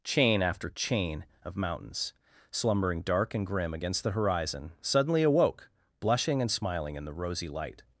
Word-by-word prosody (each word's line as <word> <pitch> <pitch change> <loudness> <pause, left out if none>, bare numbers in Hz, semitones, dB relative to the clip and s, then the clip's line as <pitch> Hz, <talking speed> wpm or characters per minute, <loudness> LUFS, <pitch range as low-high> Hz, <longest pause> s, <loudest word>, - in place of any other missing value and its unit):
Chain 115 -9 +5
after 90 -2 -1
chain 80 -5 -1 0.2
of - - -10
mountains, - - -4 0.4
slumbering 95 -7 +1
dark 95 +5 +1
and 105 -4 -1
grim 90 -4 -2
against 90 +3 -2
the 115 - 0
horizon, 85 -7 -1
suddenly 160 +4 +4
awoke, 155 +2 +4 0.3
blushing 125 +6 +2
and 120 -3 0
smiling 85 -10 -2
in 75 0 -8
the 75 - -9
rosy 90 +1 -4
light. 75 +1 -8
95 Hz, 160 wpm, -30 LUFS, 85-115 Hz, 0.4 s, Chain